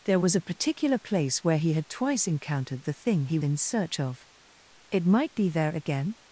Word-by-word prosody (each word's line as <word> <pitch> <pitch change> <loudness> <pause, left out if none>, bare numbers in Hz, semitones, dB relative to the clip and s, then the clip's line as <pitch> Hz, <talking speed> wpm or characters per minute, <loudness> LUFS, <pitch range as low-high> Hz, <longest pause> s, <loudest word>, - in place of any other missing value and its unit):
There 190 -2 +4
was 185 0 +4
a 195 - +3
particular 295 - 0
place 170 - 0
where 165 -3 +3
he 165 +1 +1
had 155 0 -2
twice 260 -4 +1
encountered 140 -5 -4
the 150 - -2
thing 160 - -1
he 160 +3 -1
in 145 0 0
search 180 - +1
of. 130 -3 -5 0.7
It 190 -3 +1
might 230 - +3
be 205 -5 +1
there 160 -1 0
again? 155 +5 -3
165 Hz, 200 wpm, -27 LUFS, 150-205 Hz, 0.7 s, There